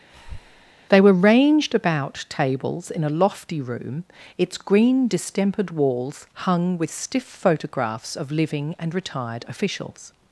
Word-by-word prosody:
They 195 Hz, -1 st, +8 dB
were 200 Hz, -1 st, +9 dB
ranged 255 Hz, +9 st, +5 dB
about 160 Hz, -10 st, -1 dB
tables 145 Hz, +4 st, -3 dB
in 165 Hz, -3 st, -3 dB
a 150 Hz, -, -1 dB
lofty 180 Hz, -1 st, -1 dB
room, 125 Hz, +5 st, -8 dB, 0.3 s
its 180 Hz, +1 st, -1 dB
green 245 Hz, +6 st, +3 dB
distempered 195 Hz, 0 st, -2 dB
walls 135 Hz, -3 st, -2 dB
hung 180 Hz, -1 st, -1 dB
with 160 Hz, -2 st, -3 dB
stiff 260 Hz, -, -5 dB
photographs 145 Hz, -, -2 dB
of 155 Hz, -4 st, -8 dB
living 155 Hz, 0 st, -3 dB
and 165 Hz, +1 st, -6 dB
retired 125 Hz, -10 st, -6 dB
officials. 200 Hz, -4 st, -7 dB
170 Hz, 130 wpm, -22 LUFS, 145-195 Hz, 0.3 s, were